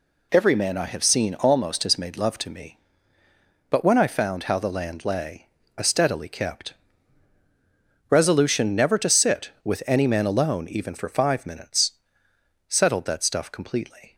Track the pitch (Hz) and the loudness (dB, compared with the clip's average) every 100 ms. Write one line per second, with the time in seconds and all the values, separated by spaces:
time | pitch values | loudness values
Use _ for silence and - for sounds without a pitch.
0 | _ _ _ 175 202 117 98 92 87 95 | _ _ _ 2 4 2 0 -4 -6 -2
1 | - - 107 90 131 139 87 - 92 - | 0 2 0 0 2 2 0 -4 0 0
2 | 90 87 107 - - 85 78 _ _ _ | -2 -2 -4 -2 -12 -12 -16 _ _ _
3 | _ _ _ _ _ _ _ 135 175 247 | _ _ _ _ _ _ _ 2 4 4
4 | 175 - 101 92 - 95 101 92 87 85 | 4 2 -2 -2 -2 0 0 -4 -6 -6
5 | 101 95 78 85 _ _ _ - - - | -4 -4 -6 -12 _ _ _ -4 0 2
6 | 160 82 80 - 92 - - _ _ _ | 2 0 -8 -6 -6 -6 -16 _ _ _
7 | _ _ _ _ _ _ _ _ _ _ | _ _ _ _ _ _ _ _ _ _
8 | _ 147 165 156 143 - 110 101 139 214 | _ 4 4 4 2 2 0 2 2 2
9 | 180 - 240 - - _ 104 98 - 131 | 2 2 2 0 -6 _ -6 -4 0 2
10 | 139 110 104 104 156 98 82 104 98 87 | 4 2 2 0 0 -2 -4 -6 -6 -8
11 | 82 - 139 131 85 80 - - - _ | -4 0 0 -2 -6 -14 -6 -2 -2 _
12 | _ _ _ _ _ _ _ - 190 98 | _ _ _ _ _ _ _ 0 2 0
13 | 87 80 - 87 - - 92 120 - - | -4 -4 -4 -4 -8 -12 -6 -6 -6 -16
14 | - | -20